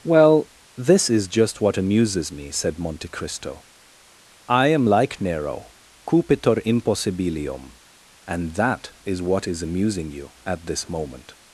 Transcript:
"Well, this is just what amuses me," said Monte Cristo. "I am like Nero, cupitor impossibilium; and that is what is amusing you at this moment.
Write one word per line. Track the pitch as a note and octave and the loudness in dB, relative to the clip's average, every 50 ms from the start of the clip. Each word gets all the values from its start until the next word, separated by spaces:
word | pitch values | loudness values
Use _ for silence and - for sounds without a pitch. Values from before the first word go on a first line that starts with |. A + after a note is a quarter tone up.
| _ | _
"Well, | D#3+ E3 D#3+ D#3 D#3 D#3 D#3 - - - - _ _ _ | 4 6 8 8 8 6 4 2 -2 -16 -20 _ _ _
this | - B2 C3+ F3+ G3 - - | -2 4 4 4 4 4 2
is | A#2 A2 G2 | 2 2 2
just | F2+ - A2 A2 G#2 - - | 2 2 2 2 2 2 0
what | G#2+ G2+ F#2 | 0 0 2
amuses | - F#2 G2 G2+ A2+ A#2 G#2+ G2 F2+ D2+ - | 2 0 2 4 4 4 2 0 -4 -4 -4
me," | - C#2+ C#2+ C#2+ | -10 -12 -12 -8
said | D#2 - - F2 D#2+ E2+ | -8 -4 -4 -4 -4 -2
Monte | E2+ E2 D#2 D2+ - E2 | -6 -6 -6 -8 -12 -12
Cristo. | - - F2 D2+ - - - C#2 C2+ - - - - - _ _ _ _ _ - _ _ _ - - - - | -10 -10 -10 -10 -10 -10 -12 -12 -14 -14 -20 -20 -20 -20 _ _ _ _ _ -20 _ _ _ -20 -20 -20 -2
"I | - B2 B2+ C3 D3 | 0 2 2 4 4
am | D#3+ D3+ B2 | 2 2 4
like | A2 G2+ G#2 C3 C3 - - | 4 4 4 2 0 -4 -6
Nero, | G2 F2+ E2 D#2 D2 D2 B1 - - - _ _ _ _ _ _ _ | -4 -4 -4 -4 -4 -6 -8 -8 -12 -18 _ _ _ _ _ _ _
cupitor | - D#3+ E3+ E3 - D3 - - B2 A2 G#2+ - | 0 2 2 4 2 0 2 2 0 0 2 0
impossibilium; | A2 A#2 A#2 - A2+ G#2 - - G#2+ F#2 F2+ F#2 F2+ D#2+ D#2 D2 C2+ C2 C2 C2 C2 A#1+ - _ _ _ _ _ _ _ _ _ | 0 -2 0 0 0 -2 0 -2 -4 -2 -2 -2 -2 -2 -4 -6 -8 -8 -10 -14 -20 -20 -20 _ _ _ _ _ _ _ _ _
and | - F2+ E2+ E2+ D#2+ | -8 -6 -6 -6 -4
that | D#2+ G2 A2 C3 A2 - - - - - - | -2 0 0 0 0 -4 -8 -20 -20 -12 -6
is | G2+ F#2+ F2+ | -6 -4 -4
what | F2+ F2+ F#2+ F#2+ - | 0 0 -2 -2 -2
is | G2+ F2 D#2+ | -4 -6 -6
amusing | E2+ D#2+ E2+ F#2 G2+ A2 G#2 F#2 D#2+ D#2 | -6 -6 -2 0 0 -2 -2 -4 -8 -8
you | C#2+ C#2+ C#2 C2+ _ - - | -10 -14 -16 -18 _ -14 -8
at | F#2+ F#2 E2+ E2 | -8 -8 -8 -6
this | E2 E2 - - | -8 -8 -8 -8
moment. | - F2 D#2+ D#2 C#2 B1+ B1+ - - - _ _ _ | -8 -6 -8 -8 -8 -10 -18 -20 -20 -20 _ _ _